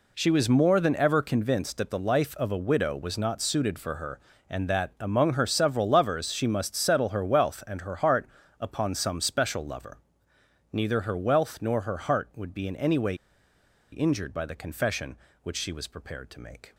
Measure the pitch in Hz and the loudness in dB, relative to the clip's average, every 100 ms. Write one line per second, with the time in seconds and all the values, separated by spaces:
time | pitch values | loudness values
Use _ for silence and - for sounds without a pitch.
0 | _ - 165 160 113 127 165 190 165 - | _ 0 4 4 6 6 6 6 4 4
1 | 147 156 - 123 110 120 - - 101 95 | 4 4 2 0 2 0 0 -4 -4 -2
2 | 98 135 143 - 117 98 95 147 80 69 | 2 2 0 -2 -2 -2 0 2 0 -2
3 | 85 98 113 113 - 151 123 87 82 80 | -6 -2 -4 -2 -2 0 0 -2 -6 -6
4 | 76 65 _ _ _ 92 92 95 90 _ | -8 -10 _ _ _ -4 0 0 0 _
5 | 101 110 156 135 117 - 160 123 104 156 | -2 2 2 2 0 2 2 2 4 4
6 | 127 82 - - 123 104 - - - 156 | 4 -2 -4 -2 0 0 -2 -2 2 2
7 | 113 101 92 143 95 - - 98 92 92 | 2 0 2 2 2 -4 -10 -8 -8 0
8 | 156 123 - - _ _ 110 - 104 92 | 2 2 0 -20 _ _ -8 -2 -2 0
9 | 104 87 - - 120 90 73 64 - - | -2 -2 -2 0 -2 -2 -6 -10 -12 -20
10 | _ _ _ _ _ _ _ 107 107 117 | _ _ _ _ _ _ _ -2 0 0
11 | 101 92 98 151 156 - 110 117 101 90 | 0 -2 2 2 2 -4 -2 -2 -2 -6
12 | - 127 - - 92 95 95 90 147 156 | 0 -2 -2 -10 -10 -6 -6 -2 0 2
13 | 107 92 _ _ _ _ _ _ _ - | 0 -4 _ _ _ _ _ _ _ -2
14 | 160 120 76 80 80 80 85 - 117 - | 0 0 -4 -6 -6 -8 -10 -2 -2 -2
15 | 69 - _ _ 85 - - 76 73 78 | -8 -12 _ _ -8 -6 -6 -8 -10 -14
16 | - 71 65 67 57 58 - | -12 -12 -12 -16 -16 -16 -20